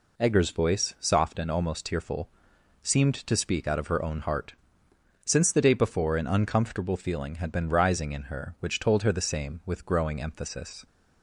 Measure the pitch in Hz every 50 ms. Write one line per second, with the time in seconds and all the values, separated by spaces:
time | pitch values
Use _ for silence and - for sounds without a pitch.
0 | _ _ _ _ 120 120 110 98 85 - - - 82 82 92 - - - - _
1 | - - 101 78 80 - - 85 85 80 78 87 87 82 78 - - - 85 82
2 | - - 80 76 82 _ _ _ _ _ _ _ _ _ _ _ _ - - 139
3 | 139 139 131 - - - 113 - - - 95 78 - 76 76 76 73 - 85 -
4 | 82 80 80 78 76 82 76 71 - - - _ _ _ _ _ _ _ _ _
5 | _ _ _ _ _ - - 147 170 - - 156 139 135 127 - 117 - - 90
6 | 80 78 80 80 80 67 92 101 104 - - 110 113 - - - 90 95 95 -
7 | - 92 87 76 69 71 80 80 92 82 80 90 85 80 78 85 90 92 90 85
8 | 80 73 71 71 69 - 73 67 - - - _ - 85 - - - 113 107 104
9 | 95 113 85 90 - - - 78 71 69 78 85 _ 95 87 - - - 90 82
10 | 80 78 76 71 67 80 - - - - - 67 - - - - - _ _ _
11 | _ _ _ _